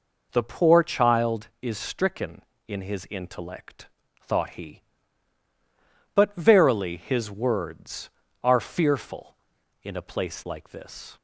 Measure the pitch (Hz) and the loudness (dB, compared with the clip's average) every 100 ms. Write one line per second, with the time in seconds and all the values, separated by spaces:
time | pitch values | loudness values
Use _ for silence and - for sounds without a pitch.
0 | _ _ _ 123 113 - 165 170 160 - | _ _ _ -2 -2 0 6 6 4 2
1 | 120 117 117 113 - _ 123 110 - - | 4 4 2 -4 -8 _ -8 -6 -10 -4
2 | 185 - 82 82 _ _ - 101 95 101 | -4 -2 -10 -10 _ _ -10 -8 -6 -8
3 | - 98 90 - 87 90 - - - _ | -6 -10 -8 -10 -10 -12 -16 -20 -20 _
4 | _ _ _ 98 80 - 80 - _ _ | _ _ _ -2 -2 -10 -14 -16 _ _
5 | _ _ _ _ _ _ _ _ _ _ | _ _ _ _ _ _ _ _ _ _
6 | _ - 208 - 165 202 151 110 92 85 | _ 2 2 2 6 6 6 2 -4 -8
7 | - 127 107 101 123 107 82 82 - - | -4 -4 -4 -4 -2 -2 -4 -12 -16 -16
8 | - _ _ _ 123 123 - - 151 139 | -16 _ _ _ 2 2 2 0 0 0
9 | - 87 - _ _ _ _ _ 104 90 | -6 -16 -16 _ _ _ _ _ -10 -10
10 | - - 92 - 87 80 _ 85 - - | -8 -6 -4 -6 -10 -12 _ -16 -16 -18
11 | - - | -20 -20